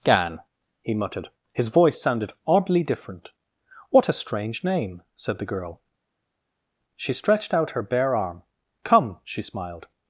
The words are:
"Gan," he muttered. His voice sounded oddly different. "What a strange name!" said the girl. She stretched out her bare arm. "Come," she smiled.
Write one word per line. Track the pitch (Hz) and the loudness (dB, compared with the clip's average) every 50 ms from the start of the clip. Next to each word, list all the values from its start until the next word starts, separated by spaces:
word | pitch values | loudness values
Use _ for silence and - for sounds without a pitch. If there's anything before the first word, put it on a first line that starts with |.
| _ | _
"Gan," | - - 95 87 85 82 - - _ _ _ _ _ _ _ | 6 4 4 4 -2 -6 -12 -18 _ _ _ _ _ _ _
he | _ 117 113 | _ -4 -2
muttered. | 107 104 92 - 101 - - _ _ _ _ _ | -2 -2 -4 -6 -10 -10 -12 _ _ _ _ _
His | - 123 113 | -2 -2 2
voice | - 175 175 156 - - | 4 6 6 6 4 2
sounded | - 143 123 113 107 95 - _ _ | 0 0 0 -2 -4 -6 -8 _ _
oddly | - 165 202 185 180 180 175 160 | 2 2 2 4 2 0 0 2
different. | 139 127 - - - 92 87 _ - _ _ _ _ _ _ _ _ - - - _ | 0 -4 -6 -6 -16 -16 -16 _ -20 _ _ _ _ _ _ _ _ -20 -20 -8 _
"What | - 269 - - | 4 4 4 4
a | - | -2
strange | - - - 120 104 104 110 113 - - | -4 -4 -4 -4 -4 -4 -4 -6 -4 -2
name!" | 180 190 175 117 95 87 87 _ _ _ | -2 -2 -2 -2 -4 -8 -14 _ _ _
said | - - - 104 | -6 -6 -6 -4
the | - 104 | -4 -6
girl. | 95 110 95 90 85 85 _ _ _ _ _ _ _ _ _ _ _ _ _ _ _ _ _ _ _ _ _ _ _ _ | -6 -6 -6 -6 -10 -12 _ _ _ _ _ _ _ _ _ _ _ _ _ _ _ _ _ _ _ _ _ _ _ _
She | - - - | -10 -6 -4
stretched | 123 - - - 214 208 - - - | -4 -2 2 2 2 2 0 -2 0
out | 165 156 - | 0 0 0
her | - 123 | -2 -6
bare | 107 - 123 123 131 135 127 | -4 -2 0 0 0 2 0
arm. | 110 98 90 85 87 _ _ _ _ _ _ _ _ _ | 0 -2 -2 -6 -12 _ _ _ _ _ _ _ _ _
"Come," | - 233 226 143 110 90 - _ | 4 4 4 4 2 -8 -12 _
she | - - - | -10 -8 -6
smiled. | 104 - - 101 90 87 85 85 - _ _ _ _ | -6 -6 -6 -8 -8 -8 -10 -14 -16 _ _ _ _